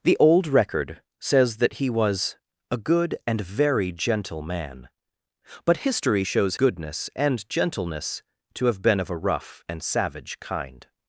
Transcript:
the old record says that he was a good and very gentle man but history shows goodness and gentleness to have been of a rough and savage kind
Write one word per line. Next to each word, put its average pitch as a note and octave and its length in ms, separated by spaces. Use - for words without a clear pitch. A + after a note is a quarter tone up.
the F3 160
old E3 280
record E2 540
says B2+ 380
that A#2 160
he C#3 140
was G#2+ 480
a A#2+ 60
good E3 400
and A2+ 120
very G#2 520
gentle F#2 500
man D2 480
but - 220
history A#2+ 380
shows G2 320
goodness E2+ 640
and C#3 340
gentleness F#2+ 720
to B2+ 120
have G2+ 180
been G#2 160
of F2+ 100
a F2 80
rough E2+ 520
and E2 120
savage D2+ 580
kind C2+ 480